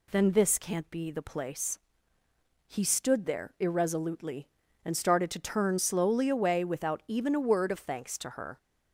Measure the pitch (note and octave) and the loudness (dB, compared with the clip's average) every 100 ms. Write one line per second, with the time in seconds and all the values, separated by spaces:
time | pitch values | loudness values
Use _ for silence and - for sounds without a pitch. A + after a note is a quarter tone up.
0 | _ G3 G3 G3 G3 - - E3+ - E3 | _ 2 4 6 4 2 -2 -6 -6 -8
1 | D#3+ D#3 - D3+ C3 - - - _ _ | -6 -8 -6 -6 -6 -6 -6 -8 _ _
2 | _ _ _ _ _ _ _ - F#3+ - | _ _ _ _ _ _ _ -4 0 0
3 | B3+ C4 E3 B2 F2+ _ F3+ E3+ E3+ E3 | 2 2 2 -6 -8 _ -2 2 0 0
4 | E3 E3 D#3+ C3+ - _ _ _ - E3 | -4 -6 -8 -8 -12 _ _ _ -6 -2
5 | F#3 F3 F3 F3 - G#3+ G3 F#3 - F#3 | 4 4 2 -6 -4 0 0 0 0 2
6 | F#3 A#3 C4+ C4+ F#3+ F3 F3 E3 D#3+ D#3 | 4 4 2 2 2 2 0 -2 -2 -4
7 | - A3+ C4 D4 B3+ G3 F#3 F#3+ - C3 | -4 -2 0 0 4 2 2 -2 -4 -8
8 | B2+ - C3+ - D2+ - _ _ _ | -8 -10 -10 -10 -12 -12 _ _ _